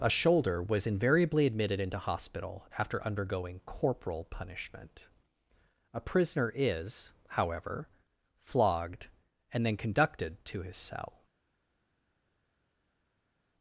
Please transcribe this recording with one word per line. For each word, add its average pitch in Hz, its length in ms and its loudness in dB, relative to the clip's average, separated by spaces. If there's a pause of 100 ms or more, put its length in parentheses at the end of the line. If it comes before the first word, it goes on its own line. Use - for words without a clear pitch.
A 113 60 4
shoulder 120 560 4
was 104 240 0
invariably 147 580 4
admitted 107 360 0
into 95 160 -2
hospital 92 680 -4 (120)
after 107 280 -2
undergoing 95 600 -2
corporal 92 580 -2
punishment; - 840 -12 (840)
a 117 60 -6
prisoner 151 560 0
is, 107 560 0 (160)
however, 85 640 -2 (480)
flogged 87 720 0 (440)
and 117 140 0
then 110 100 2
conducted 101 680 0
to - 160 -6
his 95 160 -6
cell. - 420 -2 (2500)